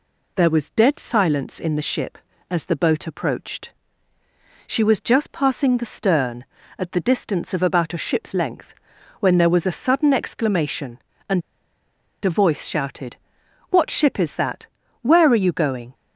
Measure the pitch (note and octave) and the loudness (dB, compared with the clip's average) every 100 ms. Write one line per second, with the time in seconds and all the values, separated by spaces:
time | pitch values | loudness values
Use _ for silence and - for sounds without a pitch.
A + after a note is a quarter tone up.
0 | _ _ _ - E3+ D#3 - - A#3+ - | _ _ _ 0 2 2 0 2 2 2
1 | - A3+ F3+ D3 - - D#3+ D3+ - - | -2 0 2 0 -4 -6 -2 -2 -2 -4
2 | C3 - _ _ _ F3 - D#3+ E3 D#3 | -6 -10 _ _ _ -6 -2 0 0 0
3 | - - D#3+ B2+ - - - _ _ _ | -4 -4 -4 -4 -6 -12 -14 _ _ _
4 | _ _ _ _ _ _ - - G#3+ G#3+ | _ _ _ _ _ _ -6 0 2 2
5 | - C4 - - C#4 B3 C4+ B3 A#3+ - | 2 0 0 -2 -2 2 0 0 -2 -2
6 | G3+ D#3 B2+ A#2+ - _ - - F3+ F3+ | 0 2 0 -6 -16 _ -20 -10 -4 -2
7 | A3+ B3+ - F#3 - F3 F3+ F3 D#3+ E3+ | 0 -2 0 -4 -2 -2 0 0 -2 -6
8 | - - - F#3 C#3+ - - _ _ _ | -4 -4 -2 -4 -4 -6 -20 _ _ _
9 | - _ F#3+ F3+ E3+ F3 F3+ - - C4+ | -20 _ 2 4 4 2 0 -4 -2 2
10 | D4 C#4 - - A3 F#3 D3 - C3 A#2 | 2 2 -2 -4 -2 0 -2 -6 -10 -12
11 | _ _ - F#3 - _ _ _ _ _ | _ _ -2 -2 -2 _ _ _ _ _
12 | _ _ G3 E3+ G3 D3 - E3 C#3 - | _ _ -4 2 2 2 -4 -4 -4 -8
13 | B2+ - _ _ _ _ _ F4+ - - | -12 -14 _ _ _ _ _ 2 2 2
14 | C#4+ - E3 - C3+ - - _ _ _ | 0 0 -4 -2 -6 -6 -18 _ _ _
15 | A#3 E4+ D#4 A#3 F#3 D#3+ D3 B2+ A#2+ - | 2 4 6 4 2 0 -2 -2 -10 -18
16 | _ | _